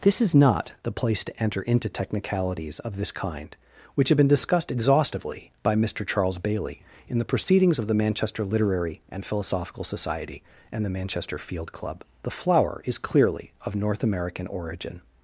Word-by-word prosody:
This 200 +3 +5
is 220 -8 +7
not 140 -7 +5
the - - -5
place 110 -4 0
to - - -8
enter 105 -3 -2
into 120 +2 0
technicalities 95 -6 -4
of 115 -5 -9
this 100 - +4
kind, 80 -5 -9 0.4
which 135 -2 +2
have 155 - +4
been 145 -1 +4
discussed 165 +4 +7
exhaustively 135 +5 0
by 105 +1 +1
Mister 110 -1 +1
Charles 95 -3 -1
Bailey 105 +2 -5 0.3
in 120 - -2
the 115 - -1
Proceedings 185 -4 +4
of 110 -2 -4
the 110 - 0
Manchester 110 0 -1
Literary 95 -6 -2
and 95 +1 -10
Philosophical 100 -4 -2
Society - - -1 0.3
and 110 -1 -4
the - - -4
Manchester 95 0 -4
Field 80 -2 -10
Club. - - -11 0.2
The - - -6
flower - - 0
is - - +3
clearly - - 0
of 105 - -6
North 105 +1 -3
American 90 -3 -3
origin. 85 0 -9
105 Hz, 175 wpm, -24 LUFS, 95-120 Hz, 0.4 s, is